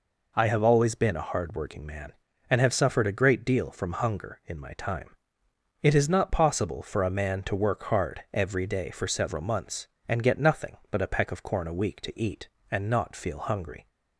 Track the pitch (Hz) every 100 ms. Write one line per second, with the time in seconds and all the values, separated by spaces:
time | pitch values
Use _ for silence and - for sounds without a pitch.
0 | _ _ _ - 113 113 113 117 117 113
1 | 113 80 - 90 82 90 73 - 76 76
2 | 71 _ _ _ _ 123 127 - 135 -
3 | 107 101 135 120 - 127 73 - 92 87
4 | 117 101 - - - 80 67 - - 90
5 | - - _ _ _ _ _ _ 147 147
6 | 143 185 - - 156 - 98 65 - 104
7 | 92 95 98 95 95 98 104 92 - 104
8 | 78 - - - 98 95 92 98 87 -
9 | - - 87 78 90 107 - - - _
10 | - 117 120 - 156 - - - _ 98
11 | 92 - 101 90 - 98 82 85 104 -
12 | - - 110 - - _ _ 101 104 117
13 | - - 90 73 - 104 85 - _ _
14 | _